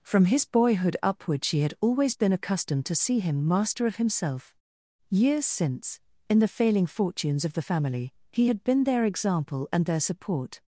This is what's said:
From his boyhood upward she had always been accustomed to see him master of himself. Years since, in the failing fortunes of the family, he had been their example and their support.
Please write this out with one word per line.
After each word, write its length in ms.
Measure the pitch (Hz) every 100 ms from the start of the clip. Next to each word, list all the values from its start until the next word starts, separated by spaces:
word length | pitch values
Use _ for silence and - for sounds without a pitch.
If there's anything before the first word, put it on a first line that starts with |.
From 240 | - 202
his 200 | 180 277
boyhood 520 | - 233 240 196 180 165
upward 440 | 196 190 - 143
she 160 | - 151
had 120 | 147 -
always 340 | 220 247 277
been 180 | - 196
accustomed 520 | 185 - 196 - 139 -
to 80 |
see 240 | 165 - 247
him 280 | 180 143 151
master 380 | 185 208 -
of 100 | 233
himself. 600 | 202 233 - 160 131 - _ _ _ _ _ _
Years 360 | 190 262 294
since, 540 | 285 - 156 127 - - _ _ _
in 100 | 220
the 80 | 220
failing 380 | - 226 208
fortunes 600 | 175 - 185 - 147 143
of 80 | 165
the 80 | 165
family, 540 | - 175 139 123 123 _ -
he 180 | - 240
had 160 | 214
been 200 | - 262
their 220 | 269 247
example 640 | 220 180 208 175 143 135 139
and 140 | 175
their 140 | 170 160
support. 600 | - - - 156 127 - _